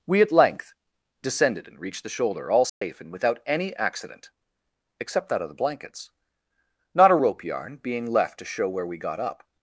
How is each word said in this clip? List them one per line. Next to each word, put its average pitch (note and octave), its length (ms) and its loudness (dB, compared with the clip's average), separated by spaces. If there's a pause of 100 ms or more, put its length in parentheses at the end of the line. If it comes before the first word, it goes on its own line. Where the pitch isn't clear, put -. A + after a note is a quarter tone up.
We F#3+ 140 4
at G#3 100 4
length D#3 420 4 (480)
descended B2+ 460 0
and - 120 -20
reached F#2 260 -10
the A2 60 -10
shoulder F2 400 -4
all A#2+ 160 6
safe - 380 -4
and D#2+ 100 -16
without A#2+ 360 -2
any E3+ 300 -4
accident, - 540 -8 (720)
except - 300 -4
that G2 120 -2
of D#2 60 -8
the C2+ 60 -16
blankets, - 560 -6 (840)
not F#3 160 8
a F3+ 60 6
rope B2+ 300 2
yarn D#2+ 320 -8
being A#2+ 300 -6
left A2+ 320 0
to F#2 60 -16
show G2+ 240 -4
where F#2 180 -4
we F2 120 -10
got D#2+ 220 -8
up. - 240 -8 (180)